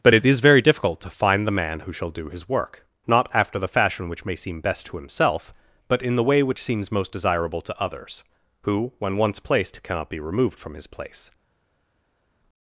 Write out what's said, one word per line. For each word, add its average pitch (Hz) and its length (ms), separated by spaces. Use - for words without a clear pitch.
But 117 120
it 110 100
is 135 160
very 135 220
difficult 104 400
to 90 80
find 101 360
the 107 60
man 80 280
who 90 120
shall 85 180
do 80 200
his 85 180
work, - 380
not 117 280
after 107 240
the 95 100
fashion 95 400
which 85 160
may 90 120
seem 85 240
best 92 260
to - 100
himself, 82 580
but 123 140
in 123 140
the 117 80
way 143 180
which 131 200
seems 107 300
most 98 200
desirable 87 500
to - 180
others, - 440
who, 104 360
when 98 180
once 104 240
placed, - 420
cannot 82 280
be 80 100
removed 92 380
from - 160
his 76 120
place. - 440